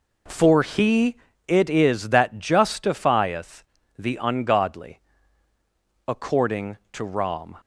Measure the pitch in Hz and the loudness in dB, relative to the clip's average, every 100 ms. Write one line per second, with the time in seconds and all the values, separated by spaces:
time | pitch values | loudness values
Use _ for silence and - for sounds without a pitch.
0 | _ _ - - 165 156 143 - 214 226 | _ _ -18 2 4 4 2 0 2 2
1 | 240 - _ _ - 180 156 156 147 113 | 0 -4 _ _ -2 0 2 2 2 2
2 | 107 123 123 110 - 175 214 - 208 151 | 2 2 2 -4 0 2 2 -2 -4 -2
3 | 147 117 95 87 - - _ _ _ - | 0 2 0 -4 -12 -20 _ _ _ -8
4 | 110 127 117 127 117 107 92 85 80 - | -6 -4 -4 -4 2 2 2 -6 -18 -20
5 | _ _ _ _ _ _ _ _ _ _ | _ _ _ _ _ _ _ _ _ _
6 | - 120 - 143 120 107 101 104 _ - | -10 -8 -2 0 0 -2 -6 -12 _ -12
7 | 104 98 95 80 82 87 | -8 -4 -4 -6 -10 -20